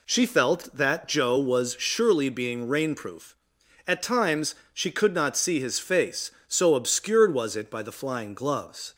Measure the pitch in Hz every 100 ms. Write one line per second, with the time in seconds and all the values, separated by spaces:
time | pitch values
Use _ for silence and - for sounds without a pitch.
0 | - - 240 151 131 175 - - 139 165
1 | - 147 123 131 135 123 123 - - -
2 | 233 170 135 120 123 120 120 147 156 143
3 | 101 82 - _ _ _ _ _ - 180
4 | - 240 190 151 147 - _ - 185 -
5 | 208 175 147 - - 160 127 - - 180
6 | 110 - - _ _ - 175 139 120 -
7 | - 220 214 135 113 107 104 110 110 -
8 | 135 123 104 98 139 127 85 - -